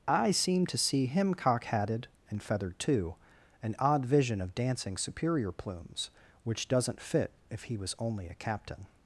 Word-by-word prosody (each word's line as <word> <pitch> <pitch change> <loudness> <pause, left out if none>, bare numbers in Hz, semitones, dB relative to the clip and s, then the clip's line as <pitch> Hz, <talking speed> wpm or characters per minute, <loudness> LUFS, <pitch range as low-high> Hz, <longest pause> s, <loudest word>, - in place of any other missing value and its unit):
I 210 - +5
seem 185 0 +4
to 150 -7 -2
see 140 -2 +4
him 190 +8 +2
cock 120 -6 +2
hatted 115 +1 -1 0.2
and 105 -1 -4
feathered 100 -5 -3
too - - +1 0.4
an 110 -1 -4
odd 140 +1 +4
vision 125 -6 +4
of 90 0 -7
dancing 120 -6 -1
superior 155 - 0
plumes 90 -1 -7 0.3
which 115 -2 -2
doesn't 125 -3 +2
fit - - 0 0.2
if - - -9
he 115 - -5
was 95 -4 -3
only 110 -6 -4
a 90 - -12
captain. 100 -2 -7
115 Hz, 170 wpm, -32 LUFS, 100-140 Hz, 0.4 s, I